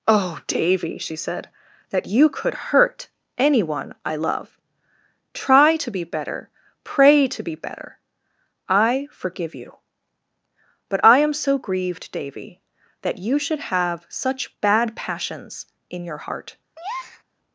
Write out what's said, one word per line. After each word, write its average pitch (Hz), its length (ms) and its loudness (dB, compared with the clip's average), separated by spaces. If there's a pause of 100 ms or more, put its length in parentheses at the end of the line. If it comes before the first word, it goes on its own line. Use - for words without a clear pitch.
'Oh, 185 400 2
Davy!' 175 500 -2
she - 180 -8
said. 175 340 -8 (400)
'That 185 180 -2
you 247 220 6
could - 420 -4
hurt - 380 2 (280)
anyone 165 560 0 (120)
I 160 100 -2
love! - 340 -4 (840)
Try 294 440 4
to 254 140 -4
be 185 120 -4
better, 151 460 -6 (340)
pray 285 440 6
to - 160 -6
be 160 120 -4
better! - 440 -12 (680)
I 233 440 2
forgive 170 420 -6
you; - 240 -14 (1120)
but 196 120 0
I 240 180 8
am 302 140 2
so 277 240 0
grieved, 185 560 -4
Davy, 143 480 -10 (400)
that - 180 -4
you 233 200 0
should 294 320 -4
have 175 380 -2
such - 520 -6
bad 220 340 2
passions 170 680 -10 (240)
in 175 160 -10
your 156 140 -8
heart. - 360 -10 (1000)